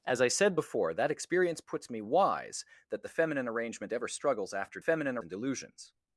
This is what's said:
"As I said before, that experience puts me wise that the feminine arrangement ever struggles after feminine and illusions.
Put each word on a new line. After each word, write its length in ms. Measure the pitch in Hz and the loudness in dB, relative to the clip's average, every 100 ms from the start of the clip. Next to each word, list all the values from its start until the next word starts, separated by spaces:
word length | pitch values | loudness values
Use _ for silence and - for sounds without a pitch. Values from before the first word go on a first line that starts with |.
"As 160 | - 127 | 0 4
I 100 | 123 | 4
said 280 | - 202 | 6 4
before, 380 | 160 - 120 85 | 4 0 0 0
that 180 | 82 143 | 2 0
experience 500 | - - 175 175 160 | 0 0 2 2 0
puts 300 | - 156 - | -6 -8 -6
me 100 | 113 | -8
wise 640 | 104 160 180 78 55 - - - _ | 2 4 4 2 -4 -12 -14 -20 _
that 140 | 104 | -10
the 60 | - | -6
feminine 400 | - 165 143 123 | 0 2 2 -2
arrangement 420 | 113 117 107 98 | -2 -4 -6 -4
ever 160 | 120 113 | -4 -4
struggles 460 | - 147 110 92 | -2 0 0 -2
after 260 | 98 98 98 | -4 -6 -4
feminine 400 | 120 160 143 120 | 0 0 0 -4
and 120 | 85 | -6
illusions. 600 | 95 131 123 - - - _ _ | -6 -4 -4 -8 -18 -20 _ _